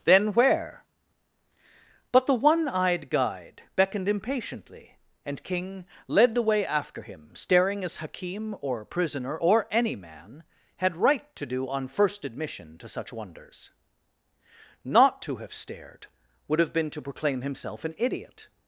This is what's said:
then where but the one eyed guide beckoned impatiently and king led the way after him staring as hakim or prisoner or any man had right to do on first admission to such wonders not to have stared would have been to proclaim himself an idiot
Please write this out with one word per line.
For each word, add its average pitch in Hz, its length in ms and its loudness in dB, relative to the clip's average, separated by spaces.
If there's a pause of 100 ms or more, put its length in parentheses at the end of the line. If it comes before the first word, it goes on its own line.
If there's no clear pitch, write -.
then 196 280 6
where 185 500 2 (1300)
but 254 140 6
the 277 80 4
one 302 340 4
eyed 180 440 0
guide 98 500 -2 (140)
beckoned 190 340 2
impatiently 208 880 -6 (300)
and 143 160 -8
king 185 420 -6 (220)
led 214 260 6
the 240 80 2
way 214 240 2
after 143 380 -4
him 82 320 -16
staring 190 480 2
as 180 140 -2
hakim 190 640 -8
or 123 220 -2
prisoner 147 540 -4
or 190 340 2
any 214 280 0
man 90 480 -16 (320)
had 185 180 0
right 240 400 0
to 143 100 -4
do 127 220 -2
on 131 220 -4
first - 340 2
admission 113 540 -8
to 117 100 -14
such 110 240 -6
wonders 87 600 -12 (1120)
not 233 380 6
to 139 120 -4
have 104 180 -10
stared 80 540 -8 (400)
would 151 120 2
have 156 120 2
been 156 200 0
to 151 100 -6
proclaim 139 400 -2
himself 123 420 -4
an 160 140 -4
idiot 196 500 -4 (200)